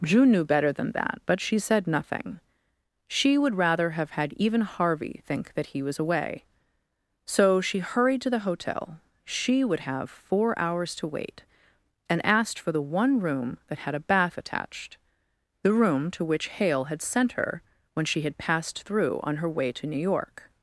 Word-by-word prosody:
June 235 - +7
knew 185 -7 +5
better 145 -1 +3
than - - -4
that - - -3
but 180 - +2
she 220 +2 +1
said 210 -1 +2
nothing. 150 -3 -3 0.7
She 280 0 +4
would 285 -6 +2
rather 170 -2 +3
have 160 -2 -4
had 150 -1 -2
even 225 +3 +2
Harvey 175 -6 -2
think 140 - -5
that 150 - -3
he 140 - -6
was 140 +2 -5
away. 170 +2 -1 0.8
So 190 -2 +5
she 195 +1 -1
hurried 245 +7 +2
to 260 - -1
the 235 -5 -1
hotel 170 -2 -5 0.2
she 260 +2 +1
would 160 -12 0
have 135 -2 -5
four 220 +4 0
hours 170 0 -2
to 170 - -5
wait 150 - -9 0.7
and 170 0 +1
asked 215 +2 +4
for 170 - -3
the 155 -2 0
one 200 - +2
room 135 - -3
that 150 - -8
had 140 +1 -5
a - - -3
bath 175 +2 +3
attached - - -8 0.6
the 195 +1 +4
room 170 - +3
to 175 -1 -5
which 155 -1 -1
Hale 145 -10 +1
had 155 +2 -6
sent 245 0 +1
her 180 - -3 0.3
when 160 0 -1
she 160 +1 0
had 150 -1 -5
passed 165 -1 -1
through 210 +1 0
on 150 0 -2
her 165 +1 -2
way 130 -6 -2
to 135 - -8
New 145 -2 -4
York. 185 +4 -3
170 Hz, 185 wpm, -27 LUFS, 150-210 Hz, 0.8 s, June